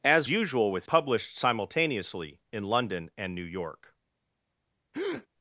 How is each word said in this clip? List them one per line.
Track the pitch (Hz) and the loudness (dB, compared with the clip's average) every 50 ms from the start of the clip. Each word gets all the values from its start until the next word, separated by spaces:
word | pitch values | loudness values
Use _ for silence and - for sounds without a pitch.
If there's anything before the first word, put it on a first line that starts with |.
| - | 8
As | 139 151 165 139 107 | 8 8 8 6 4
usual | 160 226 220 170 131 123 110 101 | 0 0 0 0 2 2 2 2
with | 95 90 | 2 -2
published | - - 160 165 151 135 120 107 - - - - | -2 2 2 2 4 4 -2 -2 -2 -6 -6 0
simultaneously | - 127 117 110 101 - - 160 165 156 135 101 90 - - 92 82 76 71 _ _ _ | 0 0 0 0 -4 -4 -2 -2 0 0 -2 -4 -6 -6 -8 -8 -10 -10 -12 _ _ _
in | - 107 101 | -10 -8 -4
London | 98 113 120 123 104 95 87 82 80 _ | 0 0 0 0 -2 -6 -6 -8 -10 _
and | - 101 92 90 | -10 -10 -8 -8
New | 87 87 85 | -8 -10 -8
York. | 85 92 85 80 - _ - - _ _ _ _ _ _ _ _ _ _ _ _ _ _ _ _ _ _ _ _ _ 294 392 403 320 240 - _ _ _ | -8 -8 -8 -10 -12 _ -20 -20 _ _ _ _ _ _ _ _ _ _ _ _ _ _ _ _ _ _ _ _ _ -8 -6 -6 -6 -8 -12 _ _ _